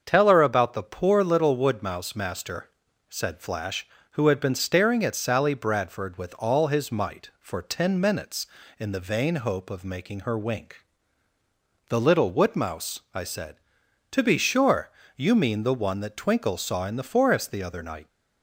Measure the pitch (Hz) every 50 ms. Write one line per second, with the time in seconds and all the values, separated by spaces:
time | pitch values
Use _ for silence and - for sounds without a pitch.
0 | _ - - 185 208 208 190 170 151 135 120 127 120 117 - 110 98 _ - -
1 | 185 185 208 202 196 175 170 165 160 151 131 123 131 139 127 107 98 95 90 90
2 | 90 - - 107 101 92 87 - - - 90 87 - _ _ _ _ _ _ _
3 | _ _ - - - 92 82 _ - - 90 82 80 95 - - - _ _ _
4 | _ _ _ - 151 151 143 135 - 135 127 - - - - 175 202 226 240 233
5 | 196 123 - - - - 123 131 143 147 143 123 - 110 107 104 92 87 - -
6 | 98 92 87 92 90 87 - - 110 113 131 147 160 143 143 151 135 - 120 104
7 | 101 82 78 - - - _ _ _ - - 90 - _ - - 170 185 - 185
8 | - 208 202 117 - _ - - - _ - - - - - _ 113 104 98 95
9 | 87 92 107 113 131 160 175 151 110 120 95 95 95 - 101 92 92 95 92 92
10 | - - 104 98 - 123 117 110 104 117 110 85 - _ - - _ _ _ _
11 | _ _ _ _ _ _ _ _ _ _ _ _ _ _ _ _ _ _ 123 117
12 | 113 151 175 165 123 92 90 123 190 226 - 175 117 92 82 82 - - - -
13 | _ _ _ 95 90 - - - 82 76 73 _ _ _ _ _ _ _ _ _
14 | _ _ - 269 240 254 165 - - - - 254 277 254 151 82 - - _ _
15 | - - _ - 131 185 240 226 156 117 107 107 107 127 131 123 104 95 95 101
16 | 104 104 _ - - - 220 240 - 110 92 - - - 95 90 92 98 110 127
17 | 131 - - 240 269 262 214 117 - - - 101 92 87 85 87 80 82 80 78
18 | 76 _ _ _ _ _ _ _